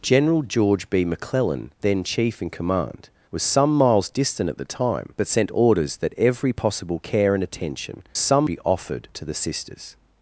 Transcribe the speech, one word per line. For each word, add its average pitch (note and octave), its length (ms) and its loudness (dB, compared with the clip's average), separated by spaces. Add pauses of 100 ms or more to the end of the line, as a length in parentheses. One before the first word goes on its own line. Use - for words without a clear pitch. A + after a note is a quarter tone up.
General D3+ 400 4
George G2+ 480 0
B. F#2 160 2
McClellan, E2+ 640 -2 (100)
then G2 220 0
chief A#2 380 -2
in F2 80 -4
command, F2 600 -4 (200)
was E2 140 -6
some D3 320 2
miles A#2+ 340 4
distant A#2+ 400 -2
at - 80 -6
the C#2 80 -8
time, A2+ 500 -4
but G#2 120 -2
sent - 260 0
orders F#2+ 440 4
that - 200 -2
every B2 340 2
possible F2 480 -2
care G2+ 360 2
and F#2+ 80 0
attention - 600 -8 (140)
some D3 320 2
be D#3 140 -2
offered D#2 540 -2
to - 120 -12
the D2+ 80 -6
Sisters. - 640 -8 (240)